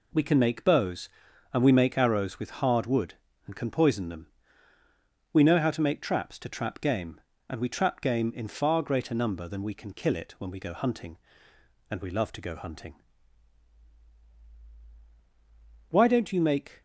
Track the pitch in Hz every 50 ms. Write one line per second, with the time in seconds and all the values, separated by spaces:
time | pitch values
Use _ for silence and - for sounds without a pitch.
0 | _ _ - 156 147 - 156 139 123 117 120 - _ 185 170 135 104 92 87 -
1 | - - _ _ _ _ _ _ _ _ - 123 123 135 135 127 127 127 - 135
2 | 127 120 110 104 98 95 - - 110 - - - 143 131 120 117 110 113 131 127
3 | 92 - - _ _ _ _ _ _ - 101 - 123 113 - - 165 147 104 101
4 | 90 82 85 80 78 _ _ _ _ _ _ _ _ _ _ _ _ _ _ _
5 | _ _ _ _ _ _ - 160 143 156 170 170 151 160 147 - 156 143 147 -
6 | - - 190 123 - - - - - - - - 127 113 - - - 147 123 98
7 | 87 82 78 - _ _ _ _ _ - 135 110 120 120 - - 190 180 - -
8 | - 131 120 117 113 113 113 120 113 104 - - 143 151 165 165 156 - 139 127
9 | - - 117 117 120 110 98 82 87 85 101 98 98 107 101 - - 104 90 -
10 | - 170 107 85 - - - _ 101 92 92 95 - 90 82 - - 127 113 -
11 | - 85 82 _ _ _ _ _ _ _ _ _ _ _ _ _ _ _ 107 92
12 | 98 92 87 107 110 - - - 82 90 80 - - 87 80 - - 80 76 _
13 | _ _ _ _ _ _ _ _ _ _ _ _ _ _ _ _ - - _ -
14 | - - _ _ - - - - - - - - - - - - - - - -
15 | - - _ _ _ _ _ _ _ _ _ - - - - - - _ 156 185
16 | 226 240 240 240 214 - 190 180 165 156 143 139 - - - -